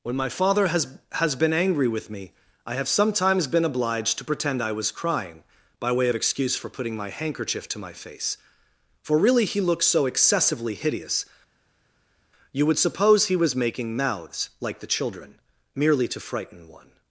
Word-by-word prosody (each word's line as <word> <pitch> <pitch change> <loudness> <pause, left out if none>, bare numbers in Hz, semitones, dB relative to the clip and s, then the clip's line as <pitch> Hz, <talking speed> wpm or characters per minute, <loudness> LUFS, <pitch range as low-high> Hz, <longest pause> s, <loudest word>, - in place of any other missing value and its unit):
When 120 +2 -4
my 135 -1 -1
father 195 +6 +2
has 175 -3 0 0.3
has 160 -4 +1
been 160 +3 +2
angry 165 -5 +2
with 110 -2 -4
me, 100 -5 -11 0.3
I 120 - -6
have 135 +1 -2
sometimes 190 +1 +3
been 165 +4 +1
obliged 115 -5 -1
to - - -7
pretend 145 -4 -2
I 110 -1 -2
was 110 0 -1
crying, 105 - -4 0.4
by 120 - -1
way 125 0 +2
of 120 - +1
excuse 130 +3 +1
for - - -6
putting 115 -4 -6
my 100 -2 -6
handkerchief 155 +5 -4
to - - -6
my - - -11
face; - - -6 0.7
for 150 0 +2
really 240 +4 +5
he 205 - -3
looks 170 -3 +2
so 165 -5 +4
excessively 115 -3 +4
hideous, - - -2 1.3
you 145 +2 +1
would 155 0 +2
suppose 210 +4 +5
he 185 -3 +1
was 165 -6 +2
making 120 -2 -3
mouths, 115 - -3
like - - -6
the - - -13
children, - - -3 0.4
merely 145 -3 +2
to - - -6
frighten 85 -2 -9
one." 80 - -22
135 Hz, 180 wpm, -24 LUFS, 115-170 Hz, 1.3 s, really